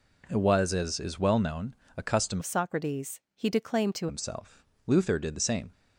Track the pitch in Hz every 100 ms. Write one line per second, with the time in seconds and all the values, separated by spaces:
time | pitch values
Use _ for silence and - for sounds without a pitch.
0 | _ _ - 110 98 98 92 92 82 -
1 | 90 82 95 113 90 80 113 - _ -
2 | - 110 - 185 - 185 175 160 147 139
3 | 135 - _ _ 220 220 - 226 208 -
4 | 165 143 - - - - _ _ - 151
5 | 185 85 78 76 - 113 90 _ _